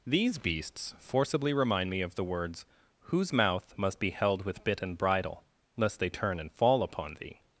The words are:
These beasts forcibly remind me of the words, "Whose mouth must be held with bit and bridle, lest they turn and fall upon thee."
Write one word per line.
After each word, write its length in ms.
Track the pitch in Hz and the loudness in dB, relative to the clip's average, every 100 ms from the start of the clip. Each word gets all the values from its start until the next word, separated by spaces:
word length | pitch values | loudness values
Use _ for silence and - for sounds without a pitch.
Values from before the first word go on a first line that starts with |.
These 340 | - 160 240 170 | 2 2 2 0
beasts 560 | - 80 - - - - | -2 -2 -6 -12 -14 -16
forcibly 540 | - 127 135 151 143 | -2 0 2 0 0
remind 360 | 139 127 95 92 | 2 2 2 0
me 120 | 92 | -2
of 140 | 90 | -4
the 80 | - | -4
words, 420 | 92 87 85 85 - _ _ _ - | -2 -2 -4 -8 -16 _ _ _ -2
"Whose 200 | 175 190 | -2 2
mouth 460 | 131 104 92 - - | 2 4 2 -4 -2
must 220 | 98 - | -2 0
be 100 | 98 | -6
held 360 | - 101 95 | 2 2 2
with 180 | 95 - | -4 -4
bit 180 | - 101 | -2 -2
and 160 | 95 87 | -4 0
bridle, 460 | 95 95 85 - _ _ _ - | 2 2 0 -8 _ _ _ 0
lest 220 | 107 - | 0 0
they 100 | 90 | -4
turn 300 | - 104 87 | -2 -2 -2
and 120 | 78 | -8
fall 300 | - 117 131 | 2 4 4
upon 340 | 92 - 76 | 0 -4 -8
thee." 260 | - - - _ _ | -10 -14 -16 _ _